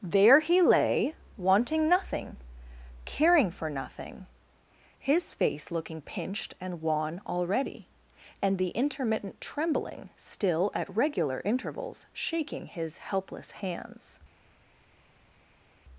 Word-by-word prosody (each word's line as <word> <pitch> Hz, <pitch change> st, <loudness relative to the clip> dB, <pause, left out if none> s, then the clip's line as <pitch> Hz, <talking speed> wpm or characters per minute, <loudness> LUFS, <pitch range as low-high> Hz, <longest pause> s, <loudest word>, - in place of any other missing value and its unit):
There 200 Hz, -, +8 dB
he 345 Hz, +4 st, +4 dB
lay, 315 Hz, -, +4 dB, 0.2 s
wanting 235 Hz, +12 st, +3 dB
nothing, 360 Hz, +3 st, 0 dB, 0.7 s
caring 310 Hz, -, +4 dB
for 160 Hz, -2 st, -5 dB
nothing; 145 Hz, +6 st, -8 dB, 0.7 s
his 305 Hz, +6 st, +1 dB
face 150 Hz, +4 st, -1 dB
looking 160 Hz, -2 st, -5 dB
pinched 195 Hz, +7 st, -5 dB
and 180 Hz, -3 st, -6 dB
wan 155 Hz, +2 st, -1 dB
already, 180 Hz, +9 st, -2 dB, 0.5 s
and 195 Hz, -1 st, +1 dB
the 185 Hz, -1 st, 0 dB
intermittent 240 Hz, -6 st, -1 dB
trembling 315 Hz, +2 st, -3 dB
still 185 Hz, 0 st, 0 dB
at 195 Hz, +1 st, -4 dB
regular 230 Hz, -, +1 dB
intervals 255 Hz, -, -3 dB
shaking 325 Hz, -3 st, -3 dB
his 165 Hz, -1 st, -6 dB
helpless 195 Hz, +1 st, -5 dB
hands. 180 Hz, -3 st, -6 dB
200 Hz, 100 wpm, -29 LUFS, 175-290 Hz, 0.7 s, There